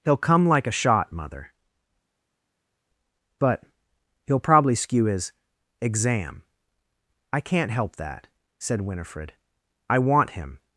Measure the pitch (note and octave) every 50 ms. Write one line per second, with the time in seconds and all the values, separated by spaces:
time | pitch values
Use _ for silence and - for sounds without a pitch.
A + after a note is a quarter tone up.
0 | _ D3+ C#3+ - - - E3+ E3+ F3 E3+ D#3+ C#3+ - A#2+ G#2+ - - C3 A2+ G#2
1 | E2 - E2 E2 D#2 D2 D2 C#2 C#2 - _ _ _ _ _ _ _ _ _ _
2 | _ _ _ _ _ _ _ _ _ _ _ _ _ _ _ _ _ _ _ _
3 | _ _ _ _ _ _ _ _ C#3+ C3 A2+ - - _ _ _ _ _ _ _
4 | _ _ _ _ _ - C#3 C3 - - D#3+ D3+ C#3+ C3+ A#2+ - - - B2+ A#2+
5 | A2+ G#2+ G2+ F#2 F2 - _ _ _ _ _ _ _ _ _ _ A#2+ A#2+ A2 A2
6 | G#2+ B2 A#2+ G#2+ F2 C2+ - E2+ _ _ _ _ _ _ _ _ _ _ _ _
7 | _ _ _ _ _ _ - D3 - - F#3 F3 D3+ C3 A2+ B2 A2 G2+ - -
8 | D#2 D2+ C#2 - - _ _ _ _ _ _ _ - - B2 G2+ G2 G2 F#2+ F2
9 | E2 - - D#2 D#2 D2+ _ _ _ _ _ _ _ _ _ _ _ - A#2+ B2+
10 | B2+ C3 C#3+ D3 C3+ - - F#2+ D2+ C2+ C2+ - _ _ _